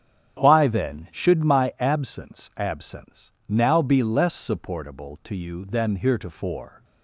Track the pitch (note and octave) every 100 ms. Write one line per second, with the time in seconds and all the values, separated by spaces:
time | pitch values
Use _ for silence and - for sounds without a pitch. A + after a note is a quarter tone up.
0 | _ _ _ - C#3 D#3 C#3+ G#2+ D2+ D2+
1 | E2 - - F3 D#3 C3+ C3 - C3 D3+
2 | C3+ - - - - - G2+ D2+ - -
3 | - - - _ - A2 A#2+ E3 C3+ C3+
4 | A2+ A#2 F3 - - G2+ - E2+ D2 C#2
5 | C#2+ D2+ - G2 F2 F2 G2 A#2 A2+ F#2+
6 | B2 A#2 F#2 - F#2+ D2 A#1+ - _ _